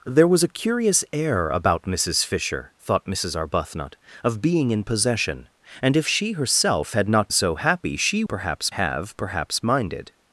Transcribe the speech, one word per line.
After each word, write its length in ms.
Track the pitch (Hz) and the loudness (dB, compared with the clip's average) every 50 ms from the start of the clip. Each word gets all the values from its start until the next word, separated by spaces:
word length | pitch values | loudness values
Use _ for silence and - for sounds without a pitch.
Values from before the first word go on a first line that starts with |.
| _ | _
There 220 | 131 127 147 165 | 4 6 6 8
was 140 | 175 180 170 | 8 6 4
a 140 | 170 170 _ | 4 0 _
curious 500 | - - 220 240 240 233 214 180 - - _ - | -4 -2 -2 0 2 2 4 2 2 0 _ -4
air 360 | 147 156 160 123 92 85 78 | -4 -2 0 0 0 0 0
about 360 | - 90 85 95 85 85 - | 0 2 2 2 2 2 0
Missus 380 | 95 92 87 - 90 80 - - | -4 -2 -2 -2 -2 0 -2 -2
Fisher, 500 | - 98 87 - - - 65 62 - _ _ | 0 -2 -4 -2 -4 -6 -6 -8 -12 _ _
thought 280 | - - 104 90 _ | -2 0 0 0 _
Missus 280 | - 98 - - 90 78 | -2 -6 -4 -4 -4 -4
Arbuthnot, 640 | 82 80 73 - 87 76 - - 85 71 71 - _ _ - - - - | -4 -4 -2 -2 -2 -2 -2 -8 -10 -10 -10 -12 _ _ -20 -20 -4 -2
of 180 | 123 113 107 | -2 -2 0
being 300 | 104 165 175 165 139 120 | 0 2 2 2 2 2
in 120 | 113 107 101 | 0 0 -2
possession; 640 | - 117 104 120 123 117 101 - - 73 64 60 _ _ _ _ - - - | -2 -2 0 0 0 0 0 -2 -4 -6 -8 -12 _ _ _ _ -20 -8 -2
and 160 | - 131 135 | 0 2 2
if 120 | 160 151 | 2 0
she 240 | - - - 202 220 | 0 -2 -2 -2 -4
herself 640 | 220 156 135 - - - - 185 120 78 73 - | -4 -4 -2 0 2 2 2 2 0 0 -2 0
had 180 | - 107 101 104 | 0 0 2 4
not 240 | 110 107 101 _ | 4 2 2 _
so 280 | - - 104 87 80 | 0 0 2 2 0
happy 380 | 76 - 151 180 175 - 76 69 | 0 0 0 0 0 -2 -6 -4
she 280 | - - - - 214 226 - | -2 -2 -2 0 -2 -2 -2
perhaps 440 | 104 95 95 90 73 _ - - | -4 -4 -4 -4 -4 _ -6 -6
have 440 | - - 95 78 64 69 87 104 - | -2 -2 -2 0 -2 -4 -6 -8 -8
perhaps 440 | - 113 92 92 85 71 _ - - | -8 -8 -4 -4 -6 -4 _ -6 -4
minded. 500 | - 117 127 139 113 85 - - - - _ _ _ _ | 0 0 0 0 0 -4 -6 -10 -12 -16 _ _ _ _